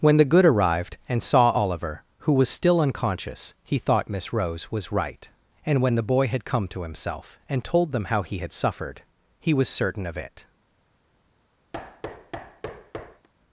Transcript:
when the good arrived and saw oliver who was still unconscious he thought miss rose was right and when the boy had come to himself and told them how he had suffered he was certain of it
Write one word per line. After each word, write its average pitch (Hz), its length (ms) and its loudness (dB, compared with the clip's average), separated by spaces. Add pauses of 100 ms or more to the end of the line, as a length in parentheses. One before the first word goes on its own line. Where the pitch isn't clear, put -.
when 151 160 6
the 151 80 8
good 170 220 6
arrived 90 500 2 (100)
and 120 140 0
saw 123 300 4
oliver 87 540 -2 (120)
who - 160 0
was 131 160 4
still 175 320 2
unconscious - 720 -2 (100)
he - 140 -2
thought 120 320 0
miss 98 240 -6
rose 85 380 -4
was 107 200 -4
right 87 380 -4 (340)
and 147 160 2
when 123 140 4
the 117 80 2
boy 127 240 2
had 117 180 -4
come 107 260 -2
to - 120 -8
himself 82 680 -8
and 135 160 -2
told 175 280 0
them 113 140 -2
how 104 180 0
he 92 160 -6
had 85 120 -8
suffered - 520 -4 (360)
he 165 140 0
was 135 160 2
certain 95 380 -2
of 82 100 -8
it - 300 -14 (3000)